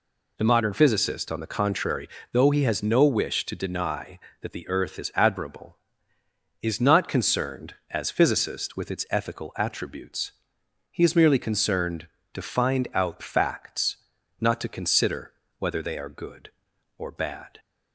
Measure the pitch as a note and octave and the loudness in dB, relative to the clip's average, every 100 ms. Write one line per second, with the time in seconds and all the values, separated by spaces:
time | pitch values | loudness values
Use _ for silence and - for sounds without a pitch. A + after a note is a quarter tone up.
0 | _ _ _ _ A2 A#2 A2 G2 D3+ G#2 | _ _ _ _ 2 4 2 4 4 4
1 | - C#2+ - D#2+ D#2+ - G#2 G2 F2 C#2+ | -2 -4 -6 -6 -6 0 0 0 -4 -4
2 | C#2+ - - A#2+ C#3+ D3 C3 G#2 G#2+ A#2+ | -8 -18 -4 4 4 4 2 0 2 4
3 | C#3+ A2+ D2 - - F2 F#2+ F2+ E2+ D2 | 4 4 0 -4 -6 -6 -4 -2 -2 -4
4 | - F2 - _ F2 F2 E2+ F#2 F2+ - | -8 -16 -20 _ -10 -10 -4 -2 -2 -4
5 | D2 - A2 F#2+ D2 - D#2 _ _ _ | -4 4 4 2 -10 -12 -18 _ _ _
6 | _ _ _ _ _ _ A2 G#2 B2+ E3 | _ _ _ _ _ _ -4 2 4 4
7 | F3+ C3 - - D2 C2+ D#2+ - _ D#2 | 4 0 2 -2 -4 -8 -14 -16 _ -6
8 | D2 - D#3+ G#2+ - C#2 - - F2+ F#2+ | -4 2 4 4 -2 -6 -8 -8 -6 -6
9 | - G#2 - - D#2+ - A2 - C#2+ C#2 | -2 -2 -2 -10 -10 -4 -4 -4 -10 -10
10 | B1 - - _ _ _ _ _ _ - | -12 -10 -10 _ _ _ _ _ _ 2
11 | E3+ E3+ D#3+ C3+ - G#2 - F#2+ F2 E2+ | 4 6 6 4 0 -2 0 0 0 -4
12 | E2 _ _ - - - B2+ C3+ B2 F#2 | -10 _ _ -10 -4 0 2 0 -2 0
13 | F2+ - - - D2+ - - - - - | -2 -4 -2 0 0 -4 -12 -6 -6 -6
14 | _ _ _ _ A2+ A#2 A2+ - F2+ - | _ _ _ _ 0 0 -6 -6 -2 0
15 | G#2+ D2 - _ _ _ F#2 E2 D#2+ D#2 | 0 -2 -10 _ _ _ -2 -2 -4 -6
16 | C#2+ C#2+ D#2 - - _ _ _ _ _ | -8 -10 -12 -12 -20 _ _ _ _ _
17 | D2+ C#2+ D#2 C#2+ - - _ _ _ | -12 -6 -6 -6 -16 -20 _ _ _